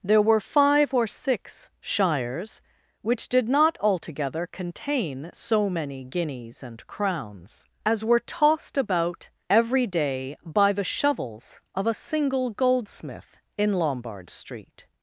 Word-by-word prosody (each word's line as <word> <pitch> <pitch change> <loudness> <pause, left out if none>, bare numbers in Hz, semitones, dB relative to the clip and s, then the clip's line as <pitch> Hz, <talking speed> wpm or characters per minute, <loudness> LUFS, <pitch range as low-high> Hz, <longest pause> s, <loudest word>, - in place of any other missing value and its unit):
There 210 +2 +6
were 220 +1 +5
five 285 +4 +4
or 240 -3 +3
six 260 +4 -4
shires 165 - -1 0.4
which 235 +2 0
did 250 -2 +3
not 305 +4 +4
altogether 165 -5 -1
contain 175 - -4
so 210 -3 +1
many 140 -7 -5
guineas 130 -5 -5
and 115 -2 -12
crowns 120 - -5 0.2
as 220 0 +1
were 235 +1 +5
tossed 305 +1 +1
about 175 -9 0 0.2
every 235 +4 +4
day 140 -6 -2
by 200 +5 +4
the 200 0 -2
shovels 130 - -1
of 195 +3 -2
a 230 - +3
single 265 -1 -1
goldsmith 255 -1 -2 0.2
in 210 0 +2
Lombard 125 - -3
Street. - - -8
200 Hz, 130 wpm, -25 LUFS, 145-245 Hz, 0.4 s, There